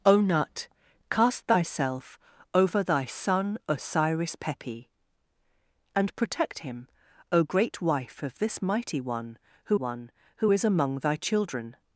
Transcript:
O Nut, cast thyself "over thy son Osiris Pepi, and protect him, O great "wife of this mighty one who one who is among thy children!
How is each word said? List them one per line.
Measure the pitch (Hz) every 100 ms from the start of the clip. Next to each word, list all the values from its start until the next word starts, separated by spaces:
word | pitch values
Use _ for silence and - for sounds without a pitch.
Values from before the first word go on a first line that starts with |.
O | 202 208
Nut, | 196 165 - - - _ _ _ _
cast | - 240 -
thyself | - 180 170 - 135 131 - - _ _ -
"over | 185 185 208
thy | 180 147
son | 127 - - 185 202 208 -
Osiris | 151 - 165 156 160 165
Pepi, | - - 135 131 113 - _ _ _ _ _ _ _ _ _ _
and | 196 196
protect | - 233 - 320 -
him, | 143 120 123 _ _ _ _
O | 170
great | 156 185 233 -
"wife | 170 143 123 -
of | 139 -
this | 220 -
mighty | 185 214 226 147
one | 127 117 117 113 _ _
who | -
one | 202 123 120 120 _ _ _
who | 214
is | 196
among | 220 180 139 135
thy | 151 147
children! | - 214 196 127 113 113 _